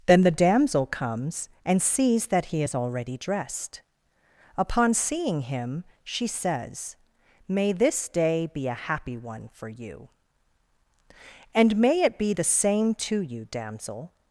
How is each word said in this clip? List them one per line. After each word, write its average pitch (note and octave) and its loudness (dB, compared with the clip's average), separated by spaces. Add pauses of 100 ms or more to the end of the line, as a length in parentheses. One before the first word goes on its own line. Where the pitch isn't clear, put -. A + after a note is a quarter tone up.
Then F3+ 8
the F3+ 6
damsel F3 4
comes B2+ -6 (160)
and F#3 2
sees A#3+ 2
that F3+ 0
he D#3 -2
is C#3+ -2
already B2 -4
dressed. - -8 (720)
Upon A#3 2
seeing C4+ -2
him, B2+ -6 (200)
she - -6
says: - -6 (520)
"May G3 0
this A#3+ 0
day E3 0
be C3+ -6
a A#2+ -6
happy C#3 -6
one A2+ -14
for - -14
you." A2 -14 (1400)
"And A3 4
may C4+ 4
it C#4+ 2
be G#3+ 0
the F3+ 0
same G#3+ 2 (140)
to G#3+ -2
you, A#2+ -8
damsel A2 -10 (180)